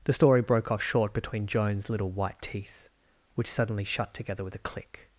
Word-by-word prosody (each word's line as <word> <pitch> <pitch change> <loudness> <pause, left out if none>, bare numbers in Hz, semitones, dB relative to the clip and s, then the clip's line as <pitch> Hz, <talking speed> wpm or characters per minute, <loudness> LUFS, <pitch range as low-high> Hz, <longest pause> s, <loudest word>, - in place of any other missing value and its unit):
The 140 - +4
story 135 -3 +8
broke 115 -1 +2
off 110 - +1
short 110 -3 +2
between 110 -2 -3
Joan's 105 -1 0
little 105 -5 -2
white 100 +1 -4
teeth, 100 0 -8 0.5
which 120 - 0
suddenly 110 -4 0
shut - - -2
together 95 - -6
with 95 0 -9
a - - -10
click. - - -11
105 Hz, 195 wpm, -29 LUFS, 100-115 Hz, 0.5 s, story